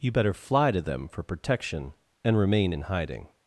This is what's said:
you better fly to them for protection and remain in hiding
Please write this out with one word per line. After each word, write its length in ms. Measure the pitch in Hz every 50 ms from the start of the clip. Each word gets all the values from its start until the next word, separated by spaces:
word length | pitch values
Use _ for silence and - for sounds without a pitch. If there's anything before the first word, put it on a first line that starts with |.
| -
you 80 | 123
better 240 | 117 131 104 104 92
fly 380 | - - - 131 139 151 139
to 100 | 104 90
them 280 | 76 78 67 64 67 -
for 140 | - - 80
protection 680 | - 90 82 - - 131 117 - - - 78 69 71 - _ _ _ _ _ -
and 140 | 117 110
remain 340 | 107 101 95 107 107 98 90
in 120 | 82 73
hiding 480 | 67 - 95 87 80 78 65 53 - - _ _ _